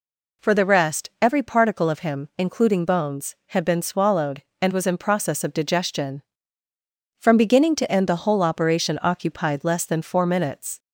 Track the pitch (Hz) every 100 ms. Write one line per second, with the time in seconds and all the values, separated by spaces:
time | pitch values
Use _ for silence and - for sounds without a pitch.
0 | _ _ _ _ - 208 190 190 156 -
1 | - _ 233 285 247 233 226 - 165 151
2 | 165 139 143 - 180 - 226 190 170 180
3 | 147 143 - - _ 196 170 170 - 190
4 | 202 185 143 139 _ _ 190 190 185 175
5 | - 208 - 151 156 160 151 175 180 -
6 | 139 139 _ _ _ _ _ _ _ _
7 | _ _ - 226 214 254 330 302 - 190
8 | 190 170 - 208 170 - 160 165 - 151
9 | 175 180 165 - 160 143 170 170 - 160
10 | - 180 175 180 151 - - - _